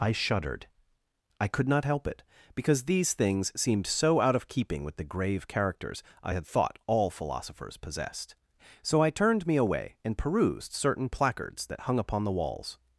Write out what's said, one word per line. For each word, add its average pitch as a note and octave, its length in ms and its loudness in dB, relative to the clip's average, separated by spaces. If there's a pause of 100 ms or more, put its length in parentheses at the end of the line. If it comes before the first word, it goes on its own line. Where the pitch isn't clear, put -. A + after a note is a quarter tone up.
I G#2+ 100 2
shuddered. F2 560 -2 (720)
I G#2 80 0
could B2+ 220 0
not C#3+ 160 2
help C#3+ 220 -2
it, - 160 -8 (320)
because C3 280 2
these F3+ 300 2
things G2 420 2
seemed G#2 320 2
so D#3+ 320 2
out B2 160 4
of - 140 -2
keeping D#2+ 340 -2
with D2+ 140 -8
the E2+ 80 -6
grave F#2 420 -2
characters - 560 -2 (180)
I F2 120 -4
had F2 160 -2
thought - 400 0
all G#2+ 240 2
philosophers - 680 -8
possessed. - 560 -10 (480)
So D#3 200 2
I D#3 100 4
turned G#3 340 2
me D#3+ 100 2
away, F2 480 2
and A2+ 140 -2
perused C#3+ 560 0
certain C3 360 -2
placards - 580 -2
that - 140 -8
hung B2+ 180 0
upon G#2 240 -2
the G#2 80 0
walls. D2 480 -4 (180)